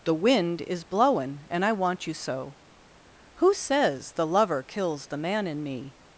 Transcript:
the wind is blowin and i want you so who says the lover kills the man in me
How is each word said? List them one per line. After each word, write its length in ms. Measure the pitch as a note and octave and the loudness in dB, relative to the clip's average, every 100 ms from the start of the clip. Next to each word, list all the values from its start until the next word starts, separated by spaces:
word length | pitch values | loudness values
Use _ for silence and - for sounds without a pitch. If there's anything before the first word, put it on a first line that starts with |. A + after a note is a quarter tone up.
the 100 | - | 0
wind 460 | D#3+ G#3 B3+ E3+ E3+ | 2 4 4 2 -2
is 200 | - F3 | -4 -6
blowin 580 | E3+ G3 C4+ G#3+ C3 C#3+ D3 | -4 2 4 4 -2 -8 -6
and 160 | F3 | -2
i 80 | G3+ | 0
want 340 | G#3+ F3+ F3+ - | 0 -2 -2 -6
you 60 | |
so 440 | D#3 - C3 C3+ C#3 - - - - - - - | -8 -6 -6 -8 -14 -20 -20 -20 -20 -20 -20 -20
who 180 | - F4+ | 2 2
says 600 | G4+ - C#4 A3 C3 - | 2 0 2 2 0 -6
the 140 | - D#3+ | -2 2
lover 360 | F#3+ G#3 C#3+ | 4 4 0
kills 440 | C3 G#3 F#3 D3 - | -4 -4 -2 -2 -6
the 100 | D3 | -6
man 300 | E3 G#3+ F#3+ | -2 -2 -2
in 160 | D3 | -4
me 320 | D3 B2+ C#3 - - | -6 -8 -10 -16 -20